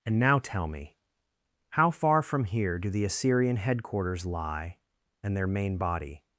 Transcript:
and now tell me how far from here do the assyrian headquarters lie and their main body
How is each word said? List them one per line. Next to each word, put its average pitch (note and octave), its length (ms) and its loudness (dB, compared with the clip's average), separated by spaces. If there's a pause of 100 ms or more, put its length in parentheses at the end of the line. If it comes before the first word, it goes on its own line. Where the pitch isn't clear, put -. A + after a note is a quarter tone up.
and A2 140 2
now C3+ 200 6
tell F#2+ 280 -2
me D2 300 -10 (720)
how E3 200 2
far D#3 320 2
from C#3 240 -2
here F#2 320 0
do G2 120 -2
the G2+ 140 0
assyrian B2 540 2
headquarters G2 680 -2
lie D#2+ 540 -6 (440)
and G2+ 140 -2
their F#2+ 100 0
main G2 300 0
body E2+ 480 -4 (140)